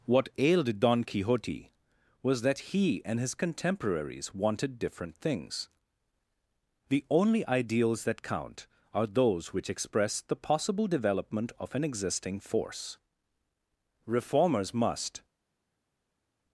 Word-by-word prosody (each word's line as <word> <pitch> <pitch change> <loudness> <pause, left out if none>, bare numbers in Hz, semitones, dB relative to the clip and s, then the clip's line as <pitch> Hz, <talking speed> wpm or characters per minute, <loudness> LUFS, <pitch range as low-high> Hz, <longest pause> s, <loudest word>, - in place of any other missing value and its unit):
What 130 +2 +4
ailed 140 - +4
Don 120 0 +5
Quixote 110 +1 -2 0.5
was 130 -1 +2
that 135 +2 0
he 195 -1 +2
and 115 +3 -2
his 125 0 -1
contemporaries 165 - -2
wanted 110 +6 -1
different 85 -8 -6
things; - - -4 1.2
the 140 +1 +2
only 210 +8 +5
ideals 115 -3 +2
that 115 - -2
count - - -6 0.3
are 105 +2 +2
those 105 -7 +2
which - - -4
express - - 0
the - - -4
possible 210 +9 +1
development 110 - 0
of - - -8
an 145 - 0
existing 100 - -2
force. - - -4 1.1
Reformers 120 - +2
must 115 -1 -1
120 Hz, 110 wpm, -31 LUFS, 105-145 Hz, 1.2 s, Don